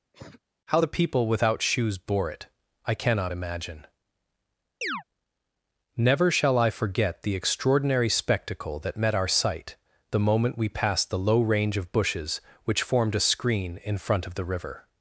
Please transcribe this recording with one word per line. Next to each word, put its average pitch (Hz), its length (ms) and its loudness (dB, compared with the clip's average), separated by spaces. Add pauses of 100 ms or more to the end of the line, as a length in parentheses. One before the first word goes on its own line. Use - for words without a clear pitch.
(680)
How 160 120 2
the 165 100 4
people 135 400 0
without 110 360 2
shoes 110 340 0
bore 95 340 -2
it, - 160 -14 (380)
I 113 100 0
cannot 98 380 0
imagine. 87 560 -8 (2000)
Never 139 340 4
shall 135 280 2
I 117 120 4
forget 101 520 -2
the 101 120 0
extraordinary 131 760 0
spectacle - 720 -2
that 87 160 -6
met 107 180 2
our 95 140 0
sight - 480 -2 (340)
the 107 100 2
moment 113 380 2
we 113 100 0
passed 101 400 -2
the 92 100 -2
low 107 220 4
range 104 380 2
of 90 140 -6
bushes 90 480 -2 (240)
which - 180 0
formed 113 320 0
a 104 60 0
screen 95 640 -2
in 104 120 -2
front 98 300 0
of 90 80 -10
the 95 100 -4
river. 85 420 -6 (140)